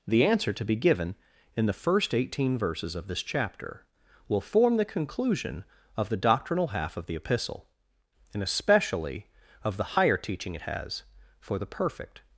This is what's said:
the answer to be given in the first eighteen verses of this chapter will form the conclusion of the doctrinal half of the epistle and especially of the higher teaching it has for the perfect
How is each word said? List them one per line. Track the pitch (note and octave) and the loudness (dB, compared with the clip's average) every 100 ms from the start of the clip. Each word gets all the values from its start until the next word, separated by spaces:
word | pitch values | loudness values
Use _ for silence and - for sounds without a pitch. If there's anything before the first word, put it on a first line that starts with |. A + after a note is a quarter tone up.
| - | 4
the | A2+ | 4
answer | D#3+ A3+ - | 4 2 0
to | - | -2
be | G#2+ | -2
given | A2 F3 F#2+ E2+ - _ _ _ | 2 4 2 0 -6 _ _ _
in | - A2 | 0 0
the | |
first | - - G3 - | 0 0 0 2
eighteen | C#3 B2+ - C3 B2+ | -2 -2 -2 0 0
verses | F#2+ D#2+ E2+ | -2 -2 -6
of | E2+ F#2 | -6 -6
this | F2 | -6
chapter | - D3 G#2 - - - _ _ _ - - | -4 -4 -4 -6 -12 -12 _ _ _ -20 -2
will | G2+ | -2
form | - G#3 A#3+ A3+ | 2 4 6 4
the | |
conclusion | G#3 E3+ D3 - B3+ G3+ - D2 - _ _ | 0 -2 -2 -2 0 0 -2 -8 -12 _ _
of | - G#2+ | -4 -2
the | G#2 | 2
doctrinal | A2+ A#2+ - F3 E3 | 2 2 0 -2 0
half | G2 D2+ - | -2 -4 -6
of | |
the | - | -6
epistle | D#2+ - - - - - _ _ _ _ _ _ | -6 -2 -2 -2 -10 -16 _ _ _ _ _ _
and | G#2 | -4
especially | F#2+ - - G#3 - F2+ D#2 D2+ - _ _ - | -2 -2 6 6 6 -2 -2 -6 -10 _ _ -6
of | A2 F#2+ | -6 -2
the | G2 | 0
higher | - F3+ F#2+ | 4 4 2
teaching | - F#2 F#2+ | -2 -6 -6
it | E2+ | -8
has | - - - - - - - _ | -6 -8 -8 -12 -14 -20 -20 _
for | - G2 | -6 -4
the | F#2+ | -4
perfect | - F3+ - - - _ | -2 -4 -4 -14 -16 _